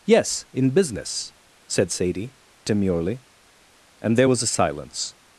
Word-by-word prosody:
"Yes, 220 0 +4
in 130 +1 +2
business," 195 +6 -1 0.3
said - - +1
Sadie, 95 +8 -3 0.3
demurely, 95 +1 0 0.8
and 115 +2 +1
there 130 +1 +7
was 125 -2 +4
a 115 - 0
silence. 75 - -1
115 Hz, 125 wpm, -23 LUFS, 90-130 Hz, 0.8 s, there